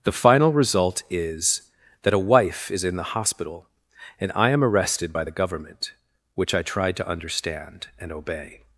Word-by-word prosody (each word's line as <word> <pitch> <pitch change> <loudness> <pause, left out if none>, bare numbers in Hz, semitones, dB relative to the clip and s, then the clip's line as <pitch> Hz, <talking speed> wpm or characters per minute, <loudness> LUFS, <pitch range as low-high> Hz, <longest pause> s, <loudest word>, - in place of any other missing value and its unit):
The - - +1
final 135 +6 +6
result 105 -11 +2
is 85 -1 0 0.4
that 100 - +2
a 100 - +4
wife 120 +7 +3
is 95 - -2
in 90 0 -2
the 90 - -6
hospital 110 +3 -3 0.5
and 95 0 -4
I 115 +3 +4
am 140 +1 +3
arrested 95 -7 +1
by 80 0 -3
the 80 - -8
government 85 -3 -5 0.4
which - - -1
I - - +1
tried 95 -2 -2
to - - -5
understand 85 -1 -6
and 85 -2 -11
obey." 75 -1 -10
95 Hz, 170 wpm, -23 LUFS, 85-110 Hz, 0.5 s, final